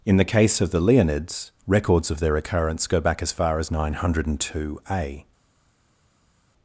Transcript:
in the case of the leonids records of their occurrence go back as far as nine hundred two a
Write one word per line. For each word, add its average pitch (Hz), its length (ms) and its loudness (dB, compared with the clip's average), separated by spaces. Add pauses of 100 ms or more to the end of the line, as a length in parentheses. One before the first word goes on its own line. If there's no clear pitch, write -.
in 98 140 4
the 95 80 4
case 107 360 2
of 87 100 0
the 87 100 0
leonids 85 680 2 (140)
records 92 440 2
of 78 100 -4
their 78 180 2
occurrence 80 480 -2
go 85 160 0
back 82 200 -2
as - 100 -4
far 80 260 0
as 80 120 -6
nine 78 220 -2
hundred 78 480 -2
two 76 400 -8 (100)
a 71 360 -6 (1400)